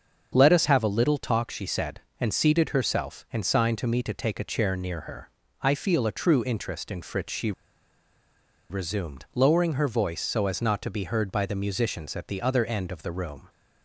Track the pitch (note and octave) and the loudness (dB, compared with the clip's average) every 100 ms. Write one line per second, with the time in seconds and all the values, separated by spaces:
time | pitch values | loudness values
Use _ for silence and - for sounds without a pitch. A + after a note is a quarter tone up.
0 | _ _ _ B2 C#3+ E3+ - C3+ G#2+ G#2 | _ _ _ 6 8 8 4 4 4 2
1 | A#2+ A2 - A#2 A#2 - F#2+ - D2+ - | 2 0 0 0 0 -8 -6 -4 -4 -8
2 | _ _ A2+ - D#3 D#3 D#3 C#3 B2 - | _ _ -2 2 2 4 2 0 0 -2
3 | C#2 - - A2+ - B2+ A#2 A2+ A#2+ A#2+ | -4 -12 -8 -4 0 2 2 0 0 0
4 | A#2 - A2+ - G2+ - G2+ F#2 F#2 E2+ | -2 -4 -4 -4 -4 0 0 0 -2 -4
5 | - - - _ _ _ C3+ D3 - E3 | -6 -12 -14 _ _ _ -2 0 2 2
6 | A2 - F3 C#3+ A2+ A2+ - E2 - F2+ | 2 0 4 4 2 -2 -4 -8 -6 -8
7 | - G2+ - - A2+ F#2+ _ _ _ _ | -4 -6 -4 -4 -4 -4 _ _ _ _
8 | _ _ _ _ _ _ _ F#2+ E2+ G#2 | _ _ _ _ _ _ _ -6 -2 -4
9 | E2+ C2+ - B2 C3+ E3 E3+ C#3 C#3+ A2+ | -4 -8 -8 2 4 4 2 0 0 0
10 | F2+ E2 - A2+ G2+ F#2+ A#2 G#2 G#2+ G2+ | 0 -2 -4 0 0 0 0 0 -2 -4
11 | F#2 A2+ G2+ G#2 G2 G2 G2+ F#2 A#2 - | -2 -2 0 -2 -2 -2 -2 0 -2 -2
12 | D#2 F2 - F#2+ B2 B2 A2+ G#2+ F2+ E2+ | -8 -8 -6 -2 0 0 0 -2 -4 -4
13 | F#2 F2 E2+ D2 - _ _ _ | -6 -4 -6 -8 -16 _ _ _